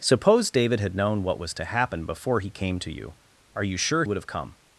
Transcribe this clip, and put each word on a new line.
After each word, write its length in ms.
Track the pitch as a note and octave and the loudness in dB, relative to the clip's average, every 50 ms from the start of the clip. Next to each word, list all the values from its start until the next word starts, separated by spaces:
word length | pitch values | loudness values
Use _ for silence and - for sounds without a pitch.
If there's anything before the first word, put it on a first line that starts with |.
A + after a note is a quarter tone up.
| - | 6
Suppose 460 | - C3 A2 - F#3+ G#3+ A#3+ G#3+ - | 4 4 6 8 6 6 6 4 2
David 300 | - C3 A#2+ A#2 A#2+ G#2+ | 2 2 2 4 2 2
had 160 | G2+ F#2+ F2+ | 0 -2 0
known 260 | F#2+ G2+ G#2 G#2+ G#2 | 2 2 2 2 0
what 160 | F#2 F#2 - | 0 0 -2
was 160 | - E2+ E2 - | -2 -4 -8 -6
to 100 | - F2 | -8 -6
happen 440 | E2 G2+ A#2 B2+ B2 - E2 D#2+ | -4 0 -2 0 0 -2 -6 -6
before 320 | E2 E2 - - C3 B2 A2 | -6 -8 -6 -2 -2 0 0
he 100 | F#2+ G2 | -2 -4
came 300 | - - G2 F#2 F#2 F2+ | -6 -4 -4 -2 -2 -4
to 120 | - - | -6 -8
you, 220 | D2 - G#1 - - _ _ _ _ _ _ _ _ | -10 -10 -12 -14 -16 _ _ _ _ _ _ _ _
are 80 | G2+ G2+ | -4 -4
you 140 | G2 F#2 | -2 -2
sure 260 | F2+ - - D3+ E3 D#3+ | -2 -2 0 0 0 0
would 140 | G#2 G#2 | 0 -2
have 100 | F#2+ - | -4 -4
come? 260 | - - F2 C#2+ G#1 - _ _ _ _ | -6 -8 -8 -8 -8 -14 _ _ _ _